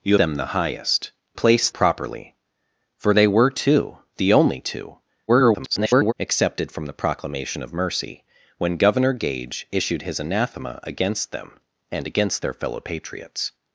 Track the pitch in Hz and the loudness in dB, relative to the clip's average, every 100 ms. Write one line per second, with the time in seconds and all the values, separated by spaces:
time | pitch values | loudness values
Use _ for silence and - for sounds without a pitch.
0 | 98 101 82 73 67 92 82 64 - - | 4 4 4 0 -2 -2 -2 -4 -4 -4
1 | - _ _ - 117 117 - - 90 - | -6 _ _ 0 4 4 2 2 2 2
2 | 60 57 53 _ _ _ _ _ _ _ | -6 -10 -14 _ _ _ _ _ _ _
3 | 104 104 104 101 131 - - 147 53 - | 2 4 4 4 2 2 2 2 0 -12
4 | _ - 95 113 160 65 - 58 50 - | _ -2 4 6 4 0 -8 -10 -12 -16
5 | _ _ - 123 127 104 - - 107 127 | _ _ 2 4 4 2 -4 -4 2 4
6 | 107 - - - 92 - 78 - 73 - | 2 -2 -4 0 0 0 -6 -6 -10 -4
7 | 82 73 73 69 65 - 62 82 92 - | -4 -2 -6 -6 -8 -8 -8 -4 -4 -4
8 | 55 - _ _ _ _ 87 85 98 104 | -10 -14 _ _ _ _ -2 4 4 4
9 | 131 127 73 65 64 - - 98 - 82 | 0 0 -4 -4 -8 -12 -4 -4 -2 -4
10 | 87 78 76 98 123 - 64 62 - 71 | -4 -6 -4 -2 -2 -4 -10 -10 -12 -4
11 | 92 208 - - - _ _ _ _ 82 | -2 -2 -6 -10 -12 _ _ _ _ -6
12 | 73 - 104 - 69 - 64 58 - 82 | -4 -2 -2 -2 -6 -4 -6 -6 -8 -10
13 | - - - - - _ _ | -10 -14 -12 -10 -10 _ _